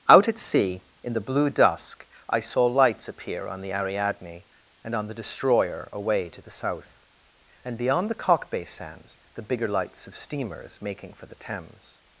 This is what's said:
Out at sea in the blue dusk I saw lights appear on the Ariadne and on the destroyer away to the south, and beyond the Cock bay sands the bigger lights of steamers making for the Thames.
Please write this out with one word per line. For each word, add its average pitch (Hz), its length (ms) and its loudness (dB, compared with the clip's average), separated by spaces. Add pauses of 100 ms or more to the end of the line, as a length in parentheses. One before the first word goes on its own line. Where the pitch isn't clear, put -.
Out 175 180 12
at 226 100 -2
sea 95 460 0 (200)
in 120 100 -4
the 113 80 0
blue 135 280 0
dusk 104 560 2 (240)
I 117 120 2
saw 127 240 2
lights 123 420 2
appear 98 400 -8
on 95 140 -8
the 95 100 -6
Ariadne 98 720 -4 (400)
and 117 100 -6
on 107 140 -4
the 110 60 -10
destroyer 107 800 0
away 101 360 -2
to - 120 -16
the 107 100 -16
south, 92 380 -6 (760)
and 123 140 -6
beyond 139 320 0
the 226 60 -4
Cock - 360 2
bay 90 140 -4
sands - 520 -14 (180)
the - 60 -8
bigger 110 280 -2
lights 95 380 -4
of 98 100 -12
steamers 117 640 -8
making 98 320 -8
for - 140 -18
the - 80 -16
Thames. - 680 -12 (180)